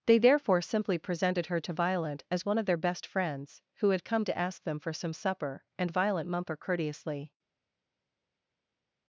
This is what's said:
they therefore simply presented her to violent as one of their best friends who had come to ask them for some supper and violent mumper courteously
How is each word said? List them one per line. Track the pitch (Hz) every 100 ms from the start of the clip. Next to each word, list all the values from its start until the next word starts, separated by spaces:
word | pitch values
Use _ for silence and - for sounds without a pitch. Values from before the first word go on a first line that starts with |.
| -
they | 226
therefore | 233 285 - 180
simply | - 214 208 175
presented | - 170 185 185 170
her | 170
to | 170
violent | 160 175 185 156 147 -
as | 180 202
one | 214
of | 190
their | 170
best | 175 180 -
friends | 190 175 139 139 - _ _
who | 202
had | 185
come | - 226
to | 208 175
ask | 180 -
them | - 151
for | 170
some | 156 170
supper | 160 190 190 143 135 _ -
and | 180
violent | 175 202 185 160
mumper | 175 180
courteously | 156 - 175 151 147 - 143 147 _ _ _ _ _ _ _ _ _ _ _ _ _ _ _ _ _ _